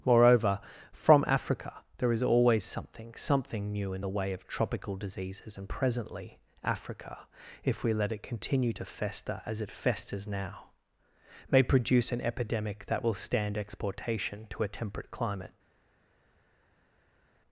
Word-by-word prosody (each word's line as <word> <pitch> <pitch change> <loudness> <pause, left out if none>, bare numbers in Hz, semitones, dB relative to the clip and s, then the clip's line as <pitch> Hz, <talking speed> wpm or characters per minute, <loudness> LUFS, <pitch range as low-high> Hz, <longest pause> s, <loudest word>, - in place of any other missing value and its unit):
Moreover, 120 -5 +7 0.3
from - - +7
Africa - - -1
there 125 -1 +2
is 115 +1 +1
always 120 -3 +5
something 115 +1 -4
something 115 -7 +1
new 100 -2 -3
in 95 - -5
the 95 0 -4
way 95 -1 -2
of 95 - -9
tropical 100 - -3
diseases, 95 +1 -6
and 100 0 -9
presently 120 0 -2 0.2
Africa, - - -5 0.4
if - - -1
we 110 -1 +2
let 105 0 0
it 105 - -6
continue 120 0 0
to - - -8
fester - - -4
as 110 0 -4
it 105 - -5
festers 100 +1 -2
now, 100 -2 -7 0.8
may 130 0 +8
produce 125 -1 +4
an 120 - -1
epidemic 110 -4 -3
that - - -1
will 115 - +3
stand 105 +1 +1
exportation 105 +1 -4
to 110 - -3
a 105 - -1
temperate 100 0 -7
climate. 100 -6 -4
110 Hz, 140 wpm, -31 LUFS, 100-120 Hz, 0.8 s, may